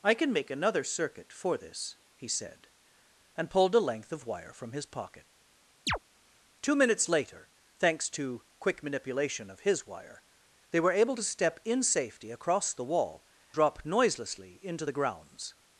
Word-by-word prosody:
"I 210 +2 +7
can 295 +1 +2
make 430 - 0
another - - +1
circuit - - -3
for - - -2
this," - - -8 0.2
he - - -14
said, - - -4 0.7
and 160 0 -3
pulled 190 +2 +5
a - - +11
length 110 - -3
of 155 -5 -8
wire 115 - -8
from 125 -3 -13
his 145 +2 -6
pocket. - - -11 1.3
Two 290 +1 +3
minutes 230 - +6
later, 150 - 0 0.3
thanks 165 -3 +4
to 130 -5 -6 0.2
quick 190 -6 -1
manipulation 135 -5 -3
of 95 - -18
his 200 -7 +2
wire, - - -15 0.5
they 170 - +3
were 180 +2 +5
able 230 +6 +5
to 230 - -4
step 165 -5 +1
in 235 +3 +1
safety 120 - +2
across 175 +11 +1
the 125 - -7
wall 165 +7 -1 0.3
drop 150 -1 +3
noiselessly 165 - 0
into 165 -4 -6
the 145 -2 -2
grounds. 110 - -4
165 Hz, 165 wpm, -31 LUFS, 135-200 Hz, 1.3 s, a